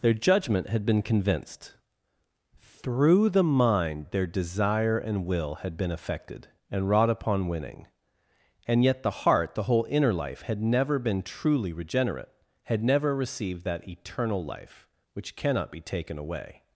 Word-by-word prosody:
Their 115 -1 +5
judgment 110 - +2
had 110 -1 -1
been 105 -2 +3
convinced, 105 -3 -2 0.8
through 160 - +3
the 195 -1 +4
mind 105 - +2
their 95 -1 0
desire 105 +5 0
and 105 -5 -3
will 85 -5 -2
had 80 0 -8
been 90 -1 -2
affected 85 -1 -8 0.2
and 95 0 -2
wrought 110 +3 +5
upon; 100 -4 -1
winning 80 -6 -7 0.8
and 120 +1 +4
yet, 130 0 +3
the 100 - +1
heart, - - +2
the - - -2
whole 115 -2 +2
inner 145 -5 +3
life, 85 - -6
had 110 -2 -4
never 130 +6 +2
been 110 -6 -1
truly 105 - -1
regenerate, 85 +10 -2 0.3
had 110 -1 -2
never 140 +3 +3
received 100 -9 -4
that 85 0 -5
eternal 95 +3 -4
life, 75 - -13 0.3
which - - -10
cannot - - -1
be 80 - -12
taken 85 -2 -6
away. 75 +3 -9
105 Hz, 155 wpm, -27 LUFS, 90-120 Hz, 0.8 s, Their